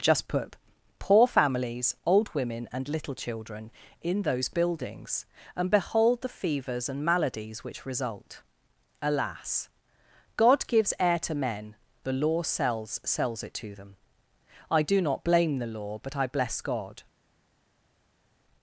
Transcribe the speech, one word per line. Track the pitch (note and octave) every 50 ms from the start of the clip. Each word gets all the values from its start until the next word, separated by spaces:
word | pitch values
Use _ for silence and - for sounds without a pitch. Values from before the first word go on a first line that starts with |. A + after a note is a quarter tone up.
Just | - D#3+ D#3 - -
put | - - C3+ A#2+ - - - _ _ _ _ _ _ _
poor | _ - - G3 G#3+ A#3+
families, | A#3 - G#3 D#3 C#3 C3 B2 B2+ A#2+ A#2+ B2 A#2+ - - _ _
old | E3+ F#3 G3+ A3+ - -
women | D3+ B2+ A#2+ A#2 A#2 A#2+ - -
and | C3 C3+ D3+
little | D3 D#3 - - B2+
children, | - - B2 A2+ A2+ A2 - G#2+ G#2+ A2 - _ - - - - _
in | - E3+ F#3 G#3 F#3+
those | D#3+ C3 B2+ C3 -
buildings, | - E3+ E3+ F3 E3+ D#3+ C3 G#2 G#2+ A2 A2 - - - - _ _ - - - -
and | - F3+ F#3
behold | G#3+ G3+ - - - A3+ A3 A#3 B3 A#3+
the | - B3 -
fevers | - - E3+ D3 C#3 B2+ - B2 B2 B2 -
and | C3 C#3 D3
maladies | E3 F3 F3 D#3+ C3 - A2+ G#2+ A2 A2 - -
which | B2 A2 - -
result! | C3+ C3 B2 C3+ A#2+ G#2+ G#2 - _ - - _ _ _ _ _ _ _ _ _ _ _ _
Alas! | - D3+ D3 C#3 A#2+ G2 E2 - - - - - - _ _ _ _ _ _ _ _ _ _ - _ _ _
God | - A3 A#3+ C4+ C4+ -
gives | - A#3+ A3 G#3 - - -
air | F3+ F3 E3+ E3
to | - - D#3+
men; | C#3+ C#3 B2 G#2+ G#2 G#2+ G#2+ G#2+ _ _ _ _ _ _
the | C3+ C3
law | C3 D3 D#3 D#3+ E3+
sells | E3 - - - D3+ B2+ A#2 A2+ A2 - - - -
sells | - - - C#3 B2 A2+ A2 -
it | - _
to | - - G#2 G2+
them. | G2 G2 G2 G2 _ _ _ _ _ _ _ _ _ _ _ - - - _
I | - D#3 D#3
do | - G3 G3
not | F3+ D3+ C3+ - _
blame | F3 F3 E3+ F3 D#3+ C#3+ B2+
the | A#2+
law, | A#2 A2 A2 G#2 G2+ G#2 G#2+
but | - - -
I | C#3 C3+
bless | B2 - C#3 B2+ A2+ - -
God. | - C#3+ B2+ A2+ G2 G2+ A2 - - _ _ _ _ _ _ _ _ _ _ _ _ _ _ _ _ _ _ _ _ _ _ _ _ _ _ _ _ _ _ _